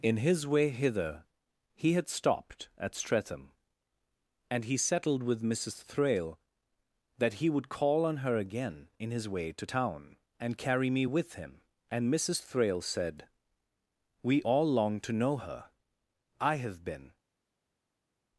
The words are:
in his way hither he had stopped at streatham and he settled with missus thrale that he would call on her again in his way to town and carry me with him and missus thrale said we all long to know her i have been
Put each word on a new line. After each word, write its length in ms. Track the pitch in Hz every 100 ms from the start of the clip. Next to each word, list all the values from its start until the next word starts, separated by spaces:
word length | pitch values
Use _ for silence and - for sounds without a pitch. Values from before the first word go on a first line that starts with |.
in 140 | 113 113
his 300 | 139 175 147
way 220 | 147 147
hither 560 | 120 135 107 80 78 - _ _ _ _
he 180 | _ 156
had 160 | 175 -
stopped 600 | - 151 - - - - _
at 180 | 98
streatham 560 | - - 113 - 73 67 _ _ _ _ _ _ _ _ _ _
and 160 | 123
he 120 | 113 131
settled 440 | - 175 156 135
with 220 | 123 117
missus 400 | 113 113 - -
thrale 560 | - - 143 101 80 80 _ _ _ _ _ _ _ -
that 160 | 120
he 140 | - 160
would 200 | 143 131
call 360 | - 143 156
on 120 | 165 151
her 180 | 131
again 540 | 113 95 113 127 73 71 _
in 140 | 113
his 180 | 117 107
way 220 | 95 82
to 120 | -
town 540 | 98 131 120 76 71 - _ _
and 180 | 120 117
carry 320 | 139 127 131
me 160 | 131
with 300 | 127 151 -
him 280 | - 73 67 _ _ _
and 200 | 120 120
missus 320 | 156 - -
thrale 400 | - 127 110 90
said 480 | - - 85 76 - _ _ _ _ _ _ _ _ _
we 200 | 120 143
all 260 | 113 135 160
long 340 | 123 107 107
to 100 | -
know 260 | 110 123 143
her 320 | 85 - - _ _ _ _ _ _ _
i 140 | 135 151
have 280 | 120 87
been 300 | 85 73 67 _ _ _ _ _ _ _ _ _ _ _ _